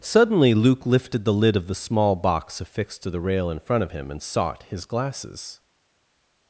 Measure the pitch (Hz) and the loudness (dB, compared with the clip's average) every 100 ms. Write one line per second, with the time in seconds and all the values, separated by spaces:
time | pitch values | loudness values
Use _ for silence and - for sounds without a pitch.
0 | - 214 233 208 131 107 120 131 120 123 | 2 4 4 6 6 6 4 2 2 0
1 | - 120 104 104 113 101 87 92 - 110 | 0 -4 0 4 4 2 -4 -8 -2 0
2 | 104 92 95 82 - - 92 - 101 - | 2 2 0 0 -4 -14 -10 -8 -8 -8
3 | 98 87 90 95 87 78 - 120 85 80 | -6 -4 -2 0 -2 -6 -2 -2 -2 -6
4 | 69 76 - 117 85 - - 95 87 117 | -10 -10 -6 -4 -4 -6 -12 -12 -8 -6
5 | 135 - - - - - _ _ _ _ | -6 -8 -14 -16 -18 -20 _ _ _ _
6 | _ _ _ _ | _ _ _ _